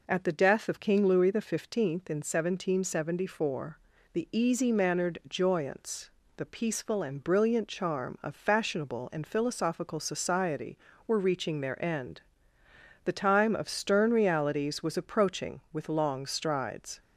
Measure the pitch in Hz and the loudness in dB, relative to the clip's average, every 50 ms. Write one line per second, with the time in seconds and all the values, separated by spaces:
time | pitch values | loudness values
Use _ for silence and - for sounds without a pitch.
0 | _ - 185 180 - 185 156 - 190 190 208 220 - - 156 - - - 202 202 | _ 0 -2 0 0 -2 2 4 6 6 6 4 2 -4 -6 -4 0 2 4 4
1 | 202 185 185 180 180 190 196 214 - - 170 156 - _ - 233 226 180 156 185 | 6 6 6 6 4 4 2 0 -2 -2 -4 -4 -4 _ -2 0 0 0 0 -2
2 | - - 156 151 143 - - 170 156 180 190 180 - 190 185 185 190 - - 165 | -4 -6 -6 -6 -4 -2 -2 -2 0 0 -2 -2 0 0 0 0 0 0 -2 -2
3 | 151 160 175 175 190 185 - - 160 143 131 123 135 156 160 _ _ _ _ _ | -2 -2 -4 -4 -4 -8 -4 -2 -2 -2 -2 -4 -6 -8 -12 _ _ _ _ _
4 | _ _ _ 175 - _ - 220 240 247 254 233 262 240 226 208 185 180 175 180 | _ _ _ -6 -6 _ 0 2 2 2 2 2 2 2 4 4 4 4 2 2
5 | 175 175 165 - _ - - - 185 185 185 170 143 131 - - - - - - | 0 0 -2 -6 _ -10 -2 0 2 2 2 2 -2 -4 -8 -12 -12 -12 -12 -12
6 | - - _ _ _ _ _ - 143 _ - - 233 226 208 - - - 220 202 | -12 -16 _ _ _ _ _ -10 -10 _ -6 -4 -2 -2 -2 -4 -4 -2 -2 -2
7 | 170 135 139 139 - 165 180 202 220 226 233 233 - - - - 190 170 151 135 | -2 -4 -6 -6 0 2 4 4 4 4 2 0 -2 -4 -6 -4 -2 -2 -2 -2
8 | 127 - - - - 147 - - - - 208 220 214 - - 180 147 131 123 117 | -4 -6 -8 -8 -10 -10 -10 -2 2 2 2 2 2 -2 -4 -4 -6 -4 -6 -8
9 | 127 - - 156 151 - - 220 233 247 - - 190 165 165 - 170 - - 156 | -6 -6 -8 -8 -8 -2 -2 -2 -2 -2 -2 0 -2 -2 -2 -2 -8 -6 -6 -6
10 | - - 151 - - - 175 185 190 175 147 123 117 110 - _ - - - - | -6 -6 -6 -4 -2 0 0 0 0 0 -2 -4 -6 -10 -12 _ -20 -20 -20 -16
11 | _ - 226 208 185 190 180 180 - 180 156 147 139 135 127 - - 170 165 143 | _ 0 0 2 2 2 0 0 -2 -4 -2 -2 -2 -4 -4 -2 -2 -2 -2 -2
12 | 123 85 80 - _ _ _ _ _ _ _ _ _ _ - - - - - _ | -4 -8 -12 -16 _ _ _ _ _ _ _ _ _ _ -20 -20 -20 -20 -20 _
13 | _ 185 175 - 208 196 196 202 214 226 208 - - - - - - - 202 202 | _ -4 -4 0 2 4 4 4 4 4 2 -2 -2 -6 -8 -8 0 2 4 4
14 | 214 226 240 226 214 185 165 156 147 147 147 147 143 147 147 - - 160 - 180 | 6 6 4 4 4 4 4 2 2 2 0 0 -2 -2 -4 -2 -4 -2 -2 -2
15 | 165 - - 226 202 185 - - 131 - 131 127 _ _ - 156 151 - 156 156 | -6 -2 2 2 2 2 2 -4 -8 -8 -10 -12 _ _ -8 -8 -4 -2 0 0
16 | 156 147 135 131 135 - - - - 160 147 135 127 104 - - - - - - | 0 0 -2 -4 -6 -6 -6 -2 0 0 0 0 -2 -4 -8 -10 -12 -14 -16 -16
17 | _ _ _ | _ _ _